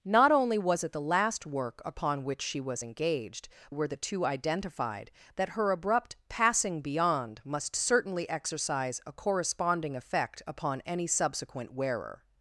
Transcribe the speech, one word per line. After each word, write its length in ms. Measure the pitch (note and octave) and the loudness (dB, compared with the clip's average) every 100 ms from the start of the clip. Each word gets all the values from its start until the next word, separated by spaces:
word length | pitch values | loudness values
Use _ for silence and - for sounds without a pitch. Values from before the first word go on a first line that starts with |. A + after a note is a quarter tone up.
Not 280 | F#3+ A3 C#4 | 6 6 8
only 260 | D4 B3 G#3+ | 8 6 2
was 260 | F3+ F3 | 2 2
it 100 | D#3+ | 0
the 80 | D3+ | -4
last 440 | D3 F3+ G#3+ - | 0 2 2 -2
work 340 | D#3 C#3 B2 - | -4 -4 -4 -6
upon 380 | - - D#3 C#3+ | -12 -2 -2 0
which 180 | C3+ C3+ | -4 -6
she 180 | - C#3+ | -4 -4
was 240 | C3 B2 | -4 -6
engaged, 680 | A#2 A2+ D#3+ D3 G#2 - - - - | -8 -2 0 0 -4 -12 -18 -20 -10
were 200 | C#3+ D3 | -4 -2
the 80 | C#3+ | -2
two 280 | - G3 | -4 -2
identified 840 | D3 C#3 D#3 E3+ F#3+ - A#2+ G2+ - - - | 0 0 0 0 -2 -4 -4 -4 -12 -20 -12
that 160 | - F#3+ | -4 -4
her 200 | G#3+ G3+ | 0 0
abrupt 440 | F3+ F#3+ A#3 - - _ | 0 2 0 0 -20 _
Passing 520 | - A3+ A3+ G3+ E3 | 2 4 4 0 -2
Beyond 600 | C#3+ D3 E3+ D3 A#2 G#2+ | -2 2 2 2 -2 -10
must 300 | C3+ D3 - | -6 -4 -4
certainly 540 | - - A#3+ F#3+ F3 - | -4 2 2 2 -6 -4
exercise 720 | D#3 - D#3 - C#3 C3 B2 | -4 -4 -4 -2 -2 -2 -4
a 80 | - | -12
corresponding 840 | - G#3 F#3+ E3+ - F3 F3 D#3 C3 | -4 0 0 0 0 2 2 0 -6
effect 440 | - F3 A#2+ - - | -2 0 0 -6 -12
upon 360 | - D3+ C3+ | -4 -4 -4
any 220 | - F3 E3+ | -4 -4 0
subsequent 680 | - D#3 C3+ C3+ C3 A#2+ | 2 0 -2 -8 -8 -8
wearer." 520 | B2+ C3+ A#2 A#1 G1+ _ _ | -2 -2 -2 -4 -12 _ _